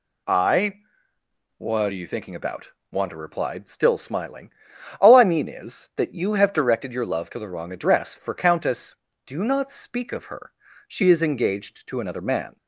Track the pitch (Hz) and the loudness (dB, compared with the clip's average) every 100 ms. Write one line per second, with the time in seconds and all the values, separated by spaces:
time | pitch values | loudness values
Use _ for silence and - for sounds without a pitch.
0 | _ _ - 92 95 147 202 196 _ _ | _ _ -2 2 4 2 0 -8 _ _
1 | _ _ _ _ _ _ 113 110 104 98 | _ _ _ _ _ _ -4 0 0 -4
2 | 87 113 98 87 71 - - _ _ 95 | -6 -8 -8 -8 -8 -8 -14 _ _ -4
3 | 95 80 78 - 71 87 104 - 147 92 | -4 -6 -10 -6 -4 -6 -14 2 2 2
4 | - 98 80 - 82 _ _ - - - | -2 -4 -6 -12 -20 _ _ -20 -20 6
5 | 208 254 208 165 90 - 87 - - - | 10 10 8 2 -2 -8 -12 -12 -10 -4
6 | 123 - 190 208 202 185 127 113 - 120 | -4 -2 -2 2 2 2 2 0 -2 -6
7 | 107 82 85 117 104 87 85 90 165 165 | -2 -4 -4 -10 -8 -8 -8 -4 2 2
8 | - - - - 175 175 143 120 - - | 0 -10 -8 0 2 2 0 -4 -6 -10
9 | _ _ - 139 220 277 269 - - 240 | _ _ -10 -6 -2 -2 -2 -6 -6 -8
10 | 247 95 - - - _ _ - _ - | -6 -10 -10 -16 -16 _ _ -20 _ 2
11 | 185 165 160 131 110 101 - - - 127 | 4 6 2 2 0 0 -6 -12 -8 -6
12 | 98 87 98 120 55 _ | -6 -4 -2 -2 -4 _